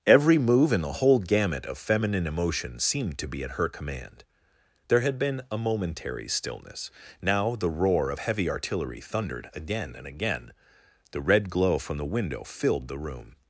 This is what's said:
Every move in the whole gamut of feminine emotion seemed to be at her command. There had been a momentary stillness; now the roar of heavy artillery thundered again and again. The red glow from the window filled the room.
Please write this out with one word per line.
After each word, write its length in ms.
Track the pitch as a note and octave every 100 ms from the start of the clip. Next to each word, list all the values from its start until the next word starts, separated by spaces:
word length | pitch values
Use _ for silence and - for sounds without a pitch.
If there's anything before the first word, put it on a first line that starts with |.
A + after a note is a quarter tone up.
| -
Every 320 | C3 D3+ D#3+
move 340 | A#2 B2 D3
in 80 | G#2
the 120 | D2+
whole 260 | C#2+ C3 C3
gamut 460 | E2+ G#2 G2 C#2 -
of 100 |
feminine 500 | C2 - G#2+ G#2+ G2+
emotion 540 | E2 D#2+ E2+ D2 C2+ A#1+
seemed 380 | - D3 G#2+ C#2
to 100 | C2
be 160 | C2+
at 80 | B1+
her 160 | - E2
command. 560 | - C#2+ C2 G1+ - - _ _ _ _ _ _
There 120 | A#2+
had 180 | C3 C3
been 240 | C#3+ C3 B2+
a 80 | A2
momentary 720 | A2+ A2 F2+ D2+ - A#1+ A1
stillness; 640 | - - G#1+ G1+ - - - - -
now 360 | F#2 G2+ G#2+ A#2
the 120 | F2+
roar 420 | D#2 F#2+ F2 C#2
of 100 | C#2+
heavy 320 | - G#2+ E2
artillery 500 | C#2+ - - C2 A#1
thundered 500 | - G#2+ G2 A#1+ -
again 420 | - D#2+ A2 D#2 A#1
and 100 | C#2
again. 460 | D2 G#2+ C#2+ A#1 - _ _ _ _ _
The 100 | D2
red 260 | C#2+ G#2 G2+
glow 300 | F2+ F#2 D2+
from 180 | - D2
the 80 |
window 400 | D2 A2+ F2+ A#1
filled 440 | G1+ - C#3 D2+ B1+
the 100 | C#2
room. 380 | D2 B1+ A1+ -